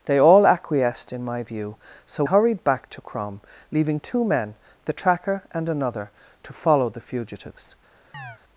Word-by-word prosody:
They 140 Hz, -1 st, +2 dB
all 190 Hz, +8 st, +9 dB
acquiesced 135 Hz, -9 st, +1 dB
in 125 Hz, 0 st, -8 dB
my 120 Hz, 0 st, -5 dB
view; 110 Hz, -2 st, -9 dB, 0.3 s
so 145 Hz, -, -2 dB
hurried 205 Hz, +6 st, +3 dB
back 135 Hz, -2 st, 0 dB
to -, -, -11 dB
Crom, 105 Hz, 0 st, -9 dB, 0.3 s
leaving 155 Hz, -1 st, 0 dB
two 240 Hz, +9 st, -2 dB
men, 110 Hz, -, -1 dB, 0.3 s
the 155 Hz, -, -3 dB
tracker 185 Hz, +1 st, -1 dB
and 165 Hz, -1 st, -4 dB
another, 120 Hz, -9 st, -4 dB, 0.3 s
to -, -, -15 dB
follow 140 Hz, -7 st, +2 dB
the 120 Hz, 0 st, -14 dB
fugitives. 115 Hz, -5 st, -10 dB
140 Hz, 155 wpm, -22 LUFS, 120-170 Hz, 0.3 s, all